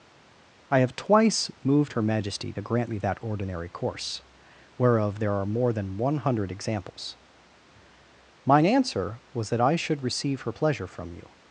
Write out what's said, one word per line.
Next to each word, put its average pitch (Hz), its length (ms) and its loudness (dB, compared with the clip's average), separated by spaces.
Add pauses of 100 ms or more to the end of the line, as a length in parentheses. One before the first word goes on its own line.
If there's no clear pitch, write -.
(680)
I 135 120 6
have 127 160 2
twice - 560 4 (100)
moved 143 300 4
Her 117 100 0
Majesty 104 500 -2
to 101 100 -8
grant 117 280 -2
me 113 100 -4
that 95 220 -2
ordinary 95 460 -6
course, - 560 -8 (540)
whereof 107 420 4
there 104 140 0
are 98 120 0
more 117 280 0
than 98 240 -4
one 135 200 0
hundred 110 360 -2
examples. - 640 -8 (1300)
Mine 147 200 6
answer 120 540 0 (140)
was 110 160 -4
that 117 120 0
I 135 140 4
should 156 260 -2
receive 131 400 -4
her 113 120 -6
pleasure 120 360 -2
from 87 260 -12
you. - 180 -18 (180)